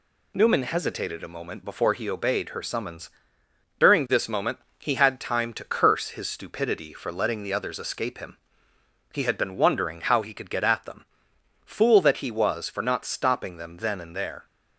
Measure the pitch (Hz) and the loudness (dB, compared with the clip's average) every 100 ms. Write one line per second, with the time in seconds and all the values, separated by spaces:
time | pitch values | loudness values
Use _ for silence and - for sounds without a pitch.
0 | _ _ _ 185 226 160 127 170 131 101 | _ _ _ 2 4 4 0 -2 -2 -2
1 | 95 85 85 85 85 98 92 - 117 107 | -6 -6 -8 -10 -10 -10 -10 2 2 2
2 | 104 92 120 120 87 - - 117 98 82 | -4 -2 0 0 -2 -8 -6 -6 -6 -12
3 | - _ _ _ _ _ _ _ 170 196 | -16 _ _ _ _ _ _ _ 6 6
4 | 127 123 - 107 104 127 _ _ - 127 | 4 2 2 -2 -2 -6 _ _ -4 4
5 | 139 127 - 120 117 113 - - 151 - | 4 4 -2 -2 -2 -6 -6 2 4 4
6 | - - 95 - 95 - 131 90 80 - | -4 -8 -8 -8 -12 -4 -2 -2 -6 -10
7 | 87 87 110 110 101 98 90 82 87 - | -8 -2 -2 -2 -2 -4 -4 -8 -10 -4
8 | 117 - 78 - _ _ _ _ _ _ | -6 -6 -14 -14 _ _ _ _ _ _
9 | _ 147 123 104 98 92 160 123 87 82 | _ -2 -2 0 -4 2 2 2 -4 -6
10 | - 120 107 104 101 92 107 110 - - | 0 0 0 -12 -6 0 0 0 -4 -16
11 | - _ _ _ _ _ _ - 233 214 | -20 _ _ _ _ _ _ 2 6 8
12 | 151 - 131 110 104 82 - - 113 127 | 8 2 -4 2 2 0 -6 -4 -2 -2
13 | - - 131 123 98 85 82 85 110 98 | -4 -2 0 0 -4 -8 -12 -6 -4 -4
14 | 82 87 92 69 _ _ _ | -6 -6 -6 -8 _ _ _